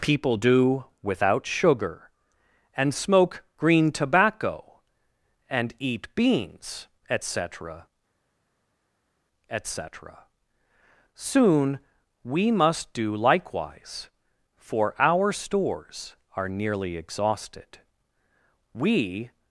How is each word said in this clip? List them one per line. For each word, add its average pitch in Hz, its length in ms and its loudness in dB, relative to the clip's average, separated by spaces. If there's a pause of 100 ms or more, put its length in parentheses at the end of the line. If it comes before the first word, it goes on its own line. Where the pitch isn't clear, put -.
People 139 340 0
do 127 520 4 (160)
without 101 440 2
sugar, 107 640 0 (640)
and 135 200 0
smoke 185 500 2 (140)
green 156 340 4
tobacco, 151 880 -2 (680)
and 120 300 -2
eat 127 360 -6
beans, 175 760 -2 (220)
et - 140 -2
cetera, 85 640 -10 (1600)
et - 200 -6
cetera. - 560 -14 (920)
Soon 151 680 2 (440)
we 175 260 0
must 165 420 2
do 107 240 -2
likewise, 107 920 -2 (480)
for 107 400 -2
our 175 340 -2
stores - 840 -8 (200)
are 95 140 -6
nearly 98 480 -4
exhausted. - 800 -6 (960)
We 120 580 -2 (180)